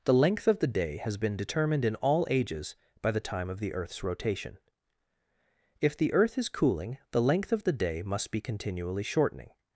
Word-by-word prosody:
The 130 - +6
length 165 +13 +4
of 215 -2 +6
the - - +2
day 80 -10 -2
has 110 -3 -4
been 105 -1 -1
determined 155 +6 +1
in 110 -1 +1
all 145 +9 +3
ages 80 -13 -1 0.3
by 110 - +3
the 110 - 0
time 90 -3 -5
of 95 - -7
the 105 -3 -4
earth's 90 -2 -6
rotation; 90 -2 -3 1.2
if 150 0 +2
the 155 - +1
earth 230 +4 +4
is 245 - 0
cooling, 130 -3 0
the 120 - +3
length 175 - +2
of 220 -2 +1
the 185 - +3
day 85 - -2
must 100 +2 -3
be 110 - -2
continually 100 -4 -4
shortening. - - 0
110 Hz, 195 wpm, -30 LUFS, 100-155 Hz, 1.2 s, The